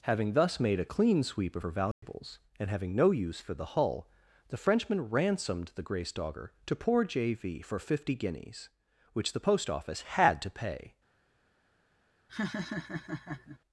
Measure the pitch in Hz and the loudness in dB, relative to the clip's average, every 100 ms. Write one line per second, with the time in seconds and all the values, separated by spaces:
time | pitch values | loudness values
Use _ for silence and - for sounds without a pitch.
0 | - 113 107 117 175 - 113 95 85 - | 2 2 4 4 4 4 2 4 2 4
1 | 233 180 127 - 90 98 92 85 95 - | 6 6 2 0 -2 -2 -4 0 0 -2
2 | - - - - _ _ 101 101 95 101 | -10 -12 -14 -18 _ _ -2 -2 -2 4
3 | 180 156 85 - - 82 90 - 120 65 | 4 4 -2 -4 -8 -6 -2 0 0 0
4 | - _ _ _ _ 127 - 226 - 196 | -10 _ _ _ _ -2 2 2 2 -2
5 | 113 113 190 190 - 87 87 - 85 95 | 0 2 2 0 -2 -4 -4 -8 -4 -4
6 | 87 - 80 76 - _ - - - 240 | -4 -4 -6 -6 -12 _ -4 -2 2 2
7 | 208 131 117 110 92 82 - 104 - 151 | 2 0 0 0 -4 -6 -6 -6 -2 -2
8 | - 131 101 78 - - - _ _ _ | 0 -2 -2 -4 -10 -16 -18 _ _ _
9 | _ 110 - - - 202 - 78 - 80 | _ -4 -2 0 2 2 2 -4 -4 -10
10 | - - 156 80 95 - 110 69 - _ | -4 4 6 4 -6 -6 -6 -6 -12 _
11 | _ _ _ _ _ _ _ _ _ _ | _ _ _ _ _ _ _ _ _ _
12 | _ _ _ - 202 202 175 202 - 170 | _ _ _ -4 -4 -4 -4 -6 -6 -10
13 | - 165 - 147 - 143 _ | -8 -10 -8 -12 -12 -20 _